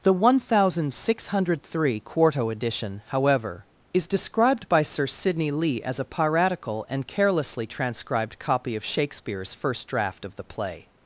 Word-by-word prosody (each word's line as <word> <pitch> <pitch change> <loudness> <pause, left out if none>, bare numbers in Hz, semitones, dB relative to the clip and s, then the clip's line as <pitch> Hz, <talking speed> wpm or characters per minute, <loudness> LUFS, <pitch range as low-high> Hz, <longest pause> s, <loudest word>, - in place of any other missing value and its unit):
The 190 -1 +7
one 240 +8 +6
thousand 185 - +2
six 225 0 -2
hundred 180 -6 0
three 145 -9 0
quarto 145 -1 +2
edition, 110 -3 -4
however, 135 -9 +1 0.3
is 180 -2 +2
described 230 +6 +2
by 165 -3 +6
Sir 145 -1 -1
Sidney 160 +3 -1
Lee 150 -4 0
as 130 +1 -4
"a 135 - -2
piratical 160 - 0
and 135 +1 -3
carelessly 160 - 0
transcribed 115 -2 -3
copy 125 -4 -1
of 110 - -6
Shakespeare's 105 -11 -3
first - - -4
draft - - -2
of - - -13
the - - -12
play." - - -7
145 Hz, 155 wpm, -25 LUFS, 120-180 Hz, 0.3 s, The